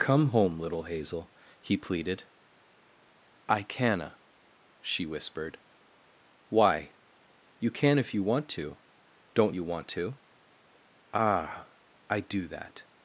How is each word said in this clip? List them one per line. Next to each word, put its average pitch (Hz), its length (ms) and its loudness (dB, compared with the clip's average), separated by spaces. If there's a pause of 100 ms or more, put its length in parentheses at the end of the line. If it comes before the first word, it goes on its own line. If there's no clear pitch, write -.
'Come 143 280 4
home, 98 300 2
little 82 240 -4
Hazel!' 82 460 -6 (320)
he 101 160 0
pleaded. 90 460 -4 (1200)
'I 107 140 2
canna,' 101 560 -2 (640)
she - 260 -6
whispered. 78 520 -8 (920)
'Why? 92 440 4 (680)
You 113 100 0
can 147 280 4
if 127 160 -2
you 101 100 0
want 127 260 0
to. 76 280 -8 (560)
Don't 107 220 4
you 87 100 -4
want 82 240 -6
to?' 92 260 -4 (1000)
'Ah! 101 520 0 (440)
I 104 100 0
do 98 280 -4
that.' - 360 -14 (200)